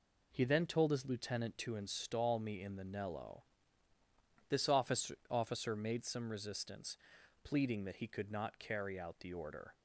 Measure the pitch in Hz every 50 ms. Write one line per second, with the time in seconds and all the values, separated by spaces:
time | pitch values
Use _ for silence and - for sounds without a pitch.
0 | _ _ _ _ _ _ - - 127 123 143 160 175 - - 165 160 151 147 131
1 | 131 135 127 120 - - 123 117 117 113 - - - 127 113 104 101 98 - -
2 | - - - 117 117 120 117 113 107 107 104 92 98 101 98 98 95 95 95 101
3 | 98 92 82 67 60 53 50 - - _ _ _ _ _ _ _ _ _ _ _
4 | _ _ _ _ _ _ _ - _ _ 143 135 - - 139 135 120 - 135 -
5 | - - - _ _ _ 123 120 113 - 120 - - 120 110 104 104 110 117 120
6 | - - - 123 117 113 110 101 104 104 98 - - - 98 104 - - - _
7 | - - - - - - _ _ _ - 151 143 139 123 117 104 95 98 - -
8 | - - - - 101 101 107 104 107 - - _ - - 110 104 98 98 95 90
9 | 87 82 - _ - 90 87 85 78 76 78 71 50 85 - _